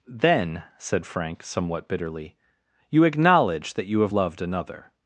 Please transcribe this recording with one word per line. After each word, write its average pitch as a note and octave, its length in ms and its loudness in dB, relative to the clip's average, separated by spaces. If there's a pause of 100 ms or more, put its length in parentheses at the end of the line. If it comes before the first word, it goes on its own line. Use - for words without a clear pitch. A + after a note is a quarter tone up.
"Then," A2 560 2 (160)
said - 260 -4
Frank, E2 380 -6
somewhat E2+ 440 -4
bitterly, D#2+ 480 -8 (540)
"you D#3 140 4
acknowledge D3+ 720 2
that G2+ 100 -4
you G#2+ 140 0
have G2+ 160 0
loved F#2 320 -2
another." E2+ 480 -8 (160)